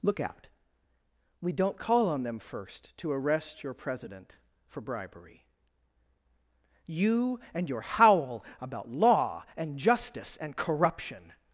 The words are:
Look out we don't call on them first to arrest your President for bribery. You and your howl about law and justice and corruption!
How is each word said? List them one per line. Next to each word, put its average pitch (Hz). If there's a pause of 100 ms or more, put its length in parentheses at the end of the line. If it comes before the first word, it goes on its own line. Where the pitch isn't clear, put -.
Look -
out - (920)
we 175
don't 185
call 233
on 139
them 117
first -
to 156
arrest 147
your 131
President 107 (320)
for -
bribery. 92 (1400)
You 226 (140)
and 170
your 117
howl 160 (160)
about 127
law 139 (100)
and 151
justice 180
and 151
corruption! 147 (220)